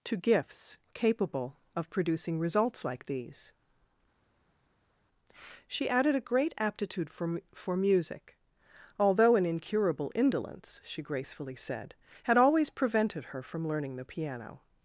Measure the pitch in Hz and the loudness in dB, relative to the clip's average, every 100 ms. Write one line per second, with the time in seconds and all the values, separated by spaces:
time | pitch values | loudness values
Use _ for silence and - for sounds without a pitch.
0 | - 196 233 202 - - - - _ - | -4 -2 4 2 2 -10 -12 -14 _ 0
1 | 226 226 196 139 127 - _ - 160 - | 0 2 -2 -2 -6 -10 _ -6 -4 -2
2 | 170 160 - 165 170 208 233 - 143 123 | 0 0 -2 -2 0 2 0 -2 -6 -6
3 | - 135 120 - - _ _ _ _ _ | -6 -6 -8 -14 -20 _ _ _ _ _
4 | _ _ _ _ _ _ _ _ _ _ | _ _ _ _ _ _ _ _ _ _
5 | _ _ _ - - - _ - 277 247 | _ _ _ -20 -20 -20 _ -6 0 2
6 | 285 269 - 247 311 - 214 - 196 - | 4 2 2 0 0 -2 -4 -2 -6 -4
7 | 156 - 170 170 _ - - 185 196 190 | -6 -4 -4 -4 _ -10 -4 0 4 4
8 | 160 - - _ _ _ _ - - - | 2 -10 -16 _ _ _ _ -20 -20 2
9 | 202 190 233 233 175 165 - 214 196 143 | 4 6 6 6 4 -2 -2 0 2 0
10 | 143 - 269 160 - - - - - - | -2 2 2 2 -4 -10 -16 -16 -12 -12
11 | 147 139 135 - 135 127 - 117 104 - | -4 -6 -6 -10 -10 -10 -8 -8 -8 -18
12 | _ - - 233 262 320 302 - 247 220 | _ -8 2 6 6 6 0 0 0 2
13 | 214 156 - 131 - 165 160 156 139 127 | 0 -2 -10 -12 -8 -6 -4 -2 -4 -8
14 | 127 - 156 123 104 - _ _ | -8 -6 -6 -6 -10 -16 _ _